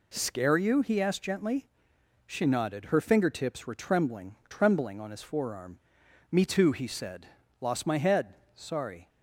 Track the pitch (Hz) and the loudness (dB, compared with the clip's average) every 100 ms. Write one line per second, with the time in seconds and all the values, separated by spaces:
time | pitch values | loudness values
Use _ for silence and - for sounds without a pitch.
0 | _ - - - 139 160 202 277 233 214 | _ -6 -6 0 2 2 2 2 2 0
1 | 196 190 - 190 208 269 _ _ _ _ | 0 -2 -6 -4 -2 -4 _ _ _ _
2 | _ _ _ - 151 127 110 101 - 156 | _ _ _ 0 2 2 0 -6 2 2
3 | - 220 175 - 127 - - 113 - 180 | 4 4 4 0 -6 -6 -12 -12 0 2
4 | 143 110 92 101 _ - 208 180 120 98 | 2 -4 -12 -18 _ 2 4 4 0 -8
5 | 107 107 - 151 127 101 90 87 _ _ | -12 -12 -6 -4 -4 -8 -14 -18 _ _
6 | _ _ _ 175 185 - 175 127 123 - | _ _ _ 2 4 4 4 2 -8 -8
7 | 101 90 - _ _ _ 120 123 165 156 | -10 -12 -18 _ _ _ -4 -2 -2 0
8 | 180 196 107 - _ _ - 160 123 87 | 4 2 0 -14 _ _ -8 -6 -6 -10
9 | 90 _ | -20 _